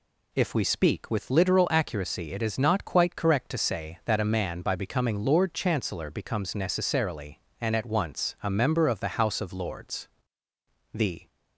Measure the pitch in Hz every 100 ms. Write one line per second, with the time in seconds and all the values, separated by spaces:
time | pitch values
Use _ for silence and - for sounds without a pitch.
0 | _ _ _ - 120 117 101 - 175 92
1 | - 110 - 139 180 185 180 160 - 107
2 | 90 - 85 98 110 - 143 190 - 180
3 | 175 - 165 143 _ - - 87 78 85
4 | - 107 107 110 95 87 95 90 98 131
5 | 123 104 113 160 190 - 185 156 - 90
6 | 76 80 - 110 98 104 95 - - 139
7 | 101 78 73 - _ _ 113 110 107 107
8 | 82 - - - 101 98 127 160 151 110
9 | 101 - 110 - 92 92 85 65 - -
10 | - _ _ _ _ _ _ _ _ 107
11 | 104 82 - _ _